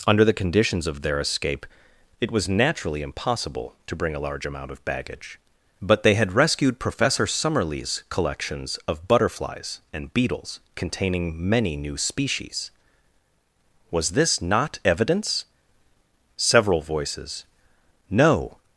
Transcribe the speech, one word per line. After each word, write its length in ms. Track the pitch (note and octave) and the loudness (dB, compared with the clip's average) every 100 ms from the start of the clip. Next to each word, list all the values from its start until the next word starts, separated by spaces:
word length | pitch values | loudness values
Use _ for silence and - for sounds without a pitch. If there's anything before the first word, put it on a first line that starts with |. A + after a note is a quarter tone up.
| - | 4
Under 180 | G#2 | 6
the 80 | A2 | 6
conditions 540 | G#2+ F2+ F#2 A2+ F#2 D#2+ | 4 2 2 2 0 -4
of 160 | C#2+ | -4
their 160 | D2+ C#2+ | -4 -2
escape 460 | D2 - D2+ C#2+ - - _ _ _ _ | -2 -4 -4 -6 -10 -20 _ _ _ _
it 120 | A#2 | -2
was 180 | A2+ F#2 | -2 0
naturally 520 | G2 C3+ E3 E2 D2+ | 2 2 0 -6 -6
impossible 760 | C#2+ - - A#2+ D#2+ C2 A#1+ _ - | -8 -6 -4 -2 -4 -8 -10 _ -10
to 80 | |
bring 200 | E2 E2 | -4 -4
a 40 | D2 | -4
large 260 | C#2+ C#2 | -6 -6
amount 260 | D2 C#2 C2+ | -8 -8 -12
of 140 | C#2 | -8
baggage, 540 | - C2 C2 B1 - - _ _ _ _ | -6 -6 -8 -14 -16 -20 _ _ _ _
but 220 | F#2 G#2 | 2 6
they 120 | G#2+ | 6
had 200 | G#2 G#2 | 4 2
rescued 440 | G2 D#3+ - C3+ A#2 | 4 2 4 0 0
Professor 480 | A2 - B2 - G#2 | -6 0 0 2 0
Summerlee's 760 | - D#3 D3 E2 D2 A#1+ - - | 0 0 0 0 -4 -6 -8 -4
collections 680 | - D#2 D2 - C#2+ C2+ - - | -2 0 -2 -6 -6 -8 -8 -6
of 220 | E2 E2+ | -6 2
butterflies 720 | A#2+ G#2 - - - - - _ | 4 4 0 -8 -8 -12 -14 _
and 200 | D#2+ C#2+ | -10 -2
beetles, 480 | A#2+ B2 D2 - - _ | 0 0 -2 -8 -16 _
containing 600 | - F2 - F#2+ F2+ E2+ D#2+ | -8 -6 -2 -2 0 -2 -2
many 400 | F2+ A#2 G2+ D2 | 0 2 0 -4
new 200 | D2 C#2+ | -6 -4
species. 720 | - - C#3 - - - - _ _ _ _ _ _ _ _ _ _ _ _ | -4 -2 -4 -4 -6 -10 -12 _ _ _ _ _ _ _ _ _ _ _ _
Was 200 | E2 E2 | -2 0
this 300 | F#2+ E3 - | 2 2 0
not 380 | F2 G#2+ D3+ - | 2 0 0 0
evidence?' 640 | F#2+ E2+ A2 F#3+ - - - _ _ _ _ _ _ _ _ - | 2 4 2 0 -2 -6 -8 _ _ _ _ _ _ _ _ -4
(Several 480 | - A#2+ G2+ E2 | 4 4 6 2
voices, 640 | D2+ D#2 C#2+ - C#2 - - _ _ _ _ _ _ | 0 -4 -4 -8 -12 -14 -16 _ _ _ _ _ _
'No.') 520 | G2 D#3+ G#2 A#1+ - _ | 4 6 4 0 -12 _